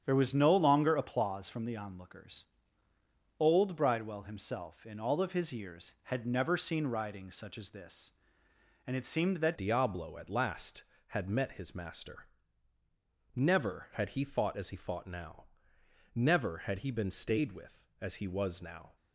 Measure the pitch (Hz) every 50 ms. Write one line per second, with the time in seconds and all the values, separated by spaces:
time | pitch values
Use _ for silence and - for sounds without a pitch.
0 | _ - 135 135 135 117 123 143 143 151 185 196 160 143 143 147 151 156 160 147
1 | - - - 127 110 101 95 98 98 - - 120 113 120 117 107 104 101 92 90
2 | 90 - - 90 85 92 - - - _ _ _ _ _ _ _ _ _ _ _
3 | _ _ _ _ _ _ _ _ 156 156 165 180 208 196 175 151 151 131 120 113
4 | 110 107 107 101 98 101 107 98 - - 127 101 87 85 - - - 113 107 107
5 | 110 123 143 160 190 180 - 180 170 151 135 113 101 92 85 85 - - - _
6 | _ - 127 123 110 120 123 127 131 151 175 170 - - 170 156 151 135 117 110
7 | 107 107 98 98 95 95 - - - 101 - 117 101 - - 101 90 - - -
8 | - - _ _ _ _ _ _ _ _ _ _ _ _ _ _ _ - 131 131
9 | 123 - - 160 170 190 190 165 156 160 - - 98 101 113 123 131 117 92 90
10 | 80 78 80 78 82 85 98 120 127 107 82 - - - - - - _ _ _
11 | _ _ - 107 87 95 104 127 143 - - - 92 - - 90 85 82 - -
12 | - - - - - _ _ _ _ _ _ _ _ _ _ _ _ _ _ _
13 | _ _ _ _ _ _ - 120 131 165 185 185 123 98 82 80 - - - -
14 | 104 101 - 135 143 139 - - 107 98 - 104 92 - 98 90 - - 90 85
15 | - 92 90 87 85 80 80 - - - _ _ _ _ _ _ _ _ _ _
16 | _ _ _ 117 120 139 175 165 120 92 82 82 - - 98 92 - 139 123 113
17 | 104 95 - - - - 110 110 151 120 92 82 - - - - _ _ _ _
18 | 110 95 - - 104 92 90 98 101 95 85 - 90 82 85 82 73 - _ _
19 | _ _